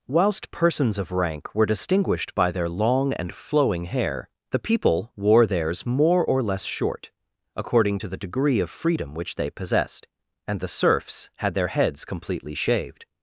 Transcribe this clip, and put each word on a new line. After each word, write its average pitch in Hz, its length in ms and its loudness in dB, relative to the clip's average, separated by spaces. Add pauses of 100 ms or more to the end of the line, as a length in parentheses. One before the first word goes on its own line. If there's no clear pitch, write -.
Whilst 185 440 0
persons 127 460 2
of 95 140 -4
rank 85 420 -2
were 107 140 4
distinguished 110 680 0
by 90 180 2
their 87 160 -2
long 123 460 0
and 87 200 -6
flowing 110 520 0
hair, 87 440 -2 (200)
the 123 100 0
people 92 560 2
wore 107 300 6
theirs 85 400 -2
more 156 400 2
or 131 180 0
less 95 200 -2
short, - 480 -4 (440)
according 104 440 2
to 95 120 -6
the 87 80 -6
degree 120 440 0
of 85 100 -2
freedom 87 420 -2
which 82 220 -6
they 73 160 -4
possessed, 95 560 -2 (400)
and 104 140 -4
the 90 80 -4
serfs - 680 -2
had 98 180 -2
their 92 120 0
heads 104 380 -2
completely 80 500 -6
shaved. 85 500 -4 (180)